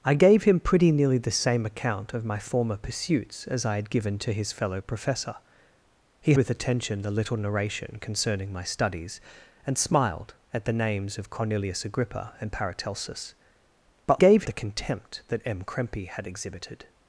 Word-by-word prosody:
I 140 Hz, +2 st, +4 dB
gave 195 Hz, +8 st, +9 dB
him 200 Hz, -4 st, +7 dB
pretty 175 Hz, +1 st, +6 dB
nearly 140 Hz, -4 st, +4 dB
the 115 Hz, 0 st, -3 dB
same 120 Hz, +3 st, +3 dB
account 110 Hz, 0 st, -4 dB
of 115 Hz, -1 st, -4 dB
my 105 Hz, -1 st, -3 dB
former 115 Hz, 0 st, -1 dB
pursuits 100 Hz, -, -3 dB
as 125 Hz, -2 st, -2 dB
I 110 Hz, -2 st, 0 dB
had 105 Hz, +1 st, -5 dB
given 105 Hz, -5 st, -1 dB
to 115 Hz, -, -2 dB
his 105 Hz, +1 st, -3 dB
fellow 95 Hz, -5 st, -4 dB
professor. 115 Hz, +5 st, -4 dB, 0.8 s
He 155 Hz, -, +5 dB
with 135 Hz, -2 st, +4 dB
attention 120 Hz, -4 st, -1 dB
the 105 Hz, 0 st, -4 dB
little 110 Hz, +2 st, -1 dB
narration 105 Hz, 0 st, -3 dB
concerning 100 Hz, -2 st, -2 dB
my 90 Hz, -1 st, -8 dB
studies, 90 Hz, -2 st, -3 dB, 0.5 s
and -, -, -1 dB
smiled -, -, +2 dB, 0.2 s
at 115 Hz, -4 st, -5 dB
the 120 Hz, -, +1 dB
names 105 Hz, -3 st, -2 dB
of 105 Hz, 0 st, -9 dB
Cornelius 105 Hz, -4 st, -3 dB
Agrippa -, -, -5 dB
and -, -, -7 dB
Paracelsus, -, -, -6 dB, 0.7 s
but -, -, +4 dB
gave 195 Hz, +2 st, +8 dB
the -, -, -4 dB
contempt 105 Hz, -2 st, -6 dB
that -, -, -4 dB
M. 90 Hz, -, -5 dB
Krempe 110 Hz, -5 st, -6 dB
had -, -, -9 dB
exhibited. 95 Hz, 0 st, -10 dB
110 Hz, 170 wpm, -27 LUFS, 100-125 Hz, 0.8 s, gave